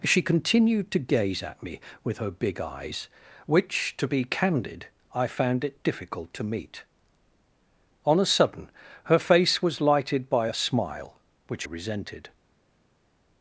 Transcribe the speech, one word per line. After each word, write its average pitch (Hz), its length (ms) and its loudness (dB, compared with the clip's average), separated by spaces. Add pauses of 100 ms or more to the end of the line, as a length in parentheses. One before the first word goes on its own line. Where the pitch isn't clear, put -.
She - 200 2
continued 220 680 2
to 180 80 0
gaze 113 440 0
at - 180 -12
me - 180 -10 (240)
with 117 140 -4
her 101 140 -4
big 92 280 -4
eyes, 71 480 -8 (380)
which, - 520 0
to 143 100 -2
be 139 160 0
candid, - 640 -2 (260)
I 127 140 -2
found 127 360 0
it 143 200 -8
difficult 90 520 -6
to - 80 -6
meet. 107 420 -6 (1200)
On 156 140 6
a 196 60 2
sudden - 460 2 (340)
her 160 140 6
face 175 420 4
was 170 200 0
lighted 143 480 2
by 117 180 2
a 113 80 -4
smile, 76 680 -4 (280)
which - 200 -8
resented. 85 680 -8 (1120)